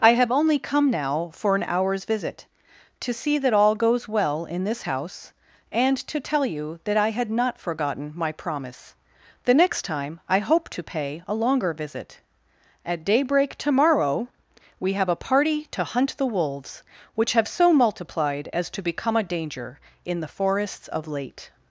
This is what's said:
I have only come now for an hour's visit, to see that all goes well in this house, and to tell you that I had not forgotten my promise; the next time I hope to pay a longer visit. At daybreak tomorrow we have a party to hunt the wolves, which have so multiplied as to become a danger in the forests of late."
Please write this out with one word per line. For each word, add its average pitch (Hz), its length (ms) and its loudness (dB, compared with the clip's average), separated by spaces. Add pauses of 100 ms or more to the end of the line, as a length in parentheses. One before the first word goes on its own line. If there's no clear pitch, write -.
I 233 120 8
have 233 160 2
only 302 260 4
come 285 320 2
now 156 420 0
for 196 240 0
an 196 60 0
hour's 190 440 -2
visit, 202 420 -4 (540)
to 240 120 -4
see 294 240 -2
that 262 160 2
all 208 220 6
goes 233 320 2
well 170 380 0
in 180 180 -4
this 214 180 -2
house, 147 500 -6 (400)
and 262 240 2 (120)
to 302 120 -4
tell 294 240 -2
you 156 420 -4
that 208 120 0
I 214 140 2
had 214 180 -4
not 240 300 -2
forgotten 151 560 -4
my 165 160 -2
promise; 143 640 -8 (500)
the 254 80 6
next - 300 4
time 151 440 -4
I 190 120 2
hope 294 300 2
to - 120 -8
pay 147 460 -4
a 208 80 -2
longer 226 360 2
visit. 151 480 -8 (640)
At 170 220 -6
daybreak 277 540 2
tomorrow 247 680 2 (500)
we 190 140 0
have 190 160 0
a 180 60 4
party 302 540 0
to - 140 -4
hunt 262 340 -2
the 277 80 0
wolves, 151 560 -4 (320)
which 220 200 0
have 226 140 4
so 349 240 4
multiplied 160 800 2
as 175 200 -2
to - 100 -8
become 175 340 -2
a 226 60 4
danger 151 580 -6 (240)
in 175 160 -2
the 156 140 -8
forests 196 540 -2
of 156 200 -6
late." 143 440 -8 (180)